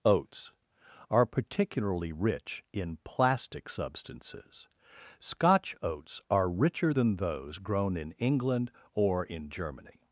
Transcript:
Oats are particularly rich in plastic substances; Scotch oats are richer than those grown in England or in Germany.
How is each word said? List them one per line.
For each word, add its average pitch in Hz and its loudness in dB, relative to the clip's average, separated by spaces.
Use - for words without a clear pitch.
Oats - 2
are 117 6
particularly 101 -2
rich 87 -2
in 87 -4
plastic 127 -2
substances; - -10
Scotch - 2
oats 78 -6
are 95 4
richer 147 0
than 120 2
those 78 -4
grown 98 0
in 78 -6
England 123 0
or 92 2
in 78 -8
Germany. 78 -10